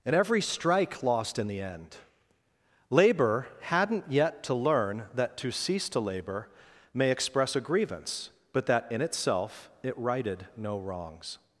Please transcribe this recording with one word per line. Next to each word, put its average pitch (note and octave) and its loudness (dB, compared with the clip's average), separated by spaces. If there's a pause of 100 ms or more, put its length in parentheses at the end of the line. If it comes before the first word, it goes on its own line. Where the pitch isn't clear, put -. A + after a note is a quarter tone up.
And B2+ 2
every G#3 2
strike - 0
lost A#2+ 0
in G#2+ -2
the G2+ -6
end. F2 -10 (920)
Labor C3+ 4 (140)
hadn't G3 0
yet C#3+ 2
to C3+ -2
learn A#2+ 2
that B2 0
to B2+ -4
cease - -2
to - 0
labor G2 -4 (440)
may C3 4
express C3 0
a C#3 2
grievance, A#2+ -4 (200)
but C#3+ 0
that A#2+ 2
in A#2 -2
itself A2+ -2 (140)
it B2+ -4
righted A2+ -4 (100)
no G#2 -6
wrongs. F2 -10 (240)